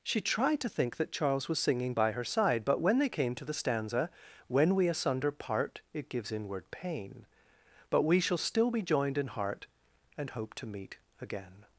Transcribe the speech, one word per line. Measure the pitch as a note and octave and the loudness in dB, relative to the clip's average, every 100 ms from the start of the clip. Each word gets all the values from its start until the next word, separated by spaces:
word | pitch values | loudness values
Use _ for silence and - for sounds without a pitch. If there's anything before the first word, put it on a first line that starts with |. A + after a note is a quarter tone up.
She | - A3+ | -2 -2
tried | - - C#4 D4+ | 0 0 2 2
to | B3 | -2
think | - B2 - | 0 -2 0
that | - | -4
Charles | - D3 C3+ C3+ | 0 0 2 0
was | D#3+ | 0
singing | - B2 B2 | 2 2 0
by | A#2 A2 | 2 2
her | A2+ | 2
side, | A#2+ - G3 A#2 | -2 0 2 2
but | A2 - | 2 4
when | E3+ B3 | 4 4
they | - | 2
came | - B2 | 0 -2
to | B2 | -2
the | C3 | -6
stanza: | - - A2+ G#2+ A#2 E3 - - - _ | -4 0 0 0 -2 -2 -6 -20 -20 _
When | B2 E3 | 4 4
we | F#3+ F3 | 4 2
asunder | D#3+ D#3 C3 C#3 | 0 0 0 -2
part, | - - A2+ C#3 - _ | -2 -2 0 -2 -6 _
it | D#3 C3+ | -10 -6
gives | B2 A2 | -6 -4
inward | G#2+ G2+ G2 - | -6 -4 -8 -8
pain, | - F3+ C#3+ G2+ A2 G#2 _ _ _ _ - - | -10 -6 -6 -8 -14 -20 _ _ _ _ -20 0
But | C#3+ | 2
we | D3+ F3+ | 4 2
shall | - F3 | 2 -2
still | - A3+ A#3+ | 0 0 2
be | A3+ | 0
joined | F3+ D3 C#3 C#3 | 2 2 2 0
in | C#3 | -2
heart, | - G2+ A2 - _ _ _ _ - | -2 -2 -4 -12 _ _ _ _ -10
and | C#3+ | -8
hope | A#2 A2 | -6 -8
to | - A2+ | -8 -10
meet | G2+ G2 - _ _ | -10 -10 -16 _ _
again. | G#2+ G2+ F#2 F#2+ G#2+ | -10 -8 -10 -20 -20